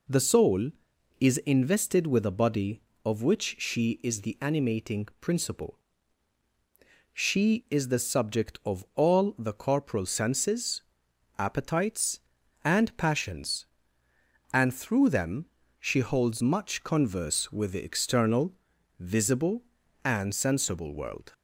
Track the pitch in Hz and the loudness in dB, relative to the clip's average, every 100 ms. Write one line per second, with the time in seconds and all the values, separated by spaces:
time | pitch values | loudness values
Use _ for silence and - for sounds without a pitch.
0 | - 131 - 233 190 95 127 - _ _ | 0 0 4 6 6 2 -2 -8 _ _
1 | _ _ 131 127 - 135 127 208 - 185 | _ _ 2 2 2 2 4 0 2 0
2 | 165 120 104 92 117 107 98 107 _ _ | 2 0 0 0 0 2 -4 -6 _ _
3 | 110 107 123 220 - - - 120 113 - | -4 0 0 0 -2 -6 -6 -2 -2 -2
4 | 123 107 104 - 139 156 127 110 - 104 | -4 -4 -6 -6 -2 0 0 -2 -4 -6
5 | 104 _ - 175 - 95 78 - _ _ | -6 _ -2 -2 -2 -8 -10 -12 _ _
6 | _ _ _ _ _ _ _ _ _ _ | _ _ _ _ _ _ _ _ _ _
7 | _ - - 190 208 220 _ 147 127 123 | _ -6 -2 2 2 2 _ -2 0 0
8 | - 139 110 113 107 - - 95 - - | 0 0 0 0 -2 -4 -6 -6 -6 2
9 | 156 185 202 - 110 101 - 139 139 107 | 4 4 2 -2 -8 -6 -2 -2 0 -4
10 | 92 - 113 139 - 233 - - _ _ | -2 -2 0 0 -2 -2 -4 -8 _ _
11 | _ _ _ - 98 - - 165 202 - | _ _ _ -4 -4 -4 -2 -2 -2 -2
12 | - - _ _ _ _ 147 190 226 - | -6 -6 _ _ _ _ 0 2 2 0
13 | 160 147 - 78 - - - _ _ _ | 0 0 -4 -8 -8 -8 -10 _ _ _
14 | _ _ _ _ _ 127 127 123 - 240 | _ _ _ _ _ 2 2 -2 -2 2
15 | 269 120 85 110 170 _ _ _ - 139 | 4 2 0 -6 -10 _ _ _ -2 0
16 | 120 135 120 113 120 190 - - - 160 | 0 0 0 2 0 0 -2 -10 -2 0
17 | 127 92 80 - - 104 101 90 - - | 2 -2 -4 -4 -4 -4 -4 -4 -6 -6
18 | - 123 113 117 175 - _ _ _ _ | 0 2 4 2 0 -6 _ _ _ _
19 | 90 110 - 131 165 233 _ _ _ _ | -2 0 2 0 0 -2 _ _ _ _
20 | 139 110 98 - 135 135 - 87 73 73 | -4 -2 -2 -2 0 0 -2 -4 -6 -8
21 | 62 50 - _ | -8 -10 -18 _